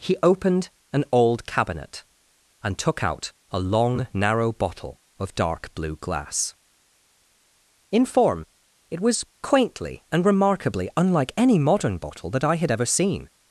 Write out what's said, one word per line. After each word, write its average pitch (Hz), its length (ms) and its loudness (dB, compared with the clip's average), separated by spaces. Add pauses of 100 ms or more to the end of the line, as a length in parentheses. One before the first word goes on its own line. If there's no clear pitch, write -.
He 180 200 0
opened 185 480 2 (200)
an 143 200 0
old 120 340 2
cabinet, - 580 -6 (600)
and 98 120 -2
took - 280 -2
out 80 300 -4 (180)
a 98 80 -4
long 117 560 0
narrow 110 360 0
bottle - 480 -6 (200)
of 98 160 -8
dark 82 400 -4
blue 80 200 -6
glass. - 600 -6 (1400)
In 240 160 4
form, 151 400 2 (420)
it 165 100 -8
was 220 260 0 (180)
quaintly 202 680 0
and 170 140 2
remarkably 196 720 0
unlike 170 400 2
any 233 220 6
modern 139 400 2
bottle 76 320 -10
that 131 120 0
I 160 120 2
had 160 160 -2
ever 117 140 0
seen. 147 440 -2 (220)